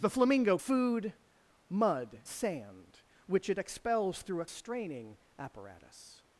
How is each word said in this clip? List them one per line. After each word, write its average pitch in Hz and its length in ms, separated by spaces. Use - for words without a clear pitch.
The 208 80
flamingo 247 500
food, 233 580
mud 139 580
sand, 101 760
which 190 240
it 190 80
expels 202 640
through 175 200
a 160 80
straining 143 680
apparatus. - 880